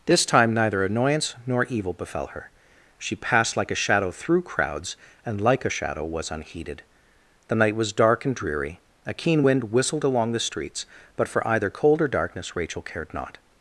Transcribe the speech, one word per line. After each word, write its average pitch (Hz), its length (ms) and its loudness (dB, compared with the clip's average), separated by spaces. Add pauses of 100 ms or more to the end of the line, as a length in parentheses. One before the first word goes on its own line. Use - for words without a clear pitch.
This 170 180 4
time 117 280 4
neither 107 300 2
annoyance 127 520 0 (100)
nor 123 200 0
evil 101 280 -4
befell 80 340 -6
her. - 220 -14 (480)
She - 180 -6
passed - 400 2
like 104 160 -2
a 98 100 -2
shadow 101 300 2
through 175 320 0
crowds, 73 520 -4 (300)
and 104 140 -4
like 120 240 2
a 110 60 -2
shadow 76 380 -4
was 80 260 -6
unheeded. 78 520 -10 (640)
The 113 80 0
night 110 200 4
was 110 180 -2
dark 113 300 4
and 135 100 0
dreary; 76 460 -4 (260)
a 113 80 -6
keen 156 300 2
wind 131 300 4
whistled 131 320 0
along 120 300 0
the 113 60 -2
streets - 460 -6 (300)
but - 120 0
for - 200 -2
either 107 240 2
cold 156 320 4
or 151 40 2
darkness 87 480 -4
Rachel 85 280 -6
cared - 280 -10
not. - 280 -10 (220)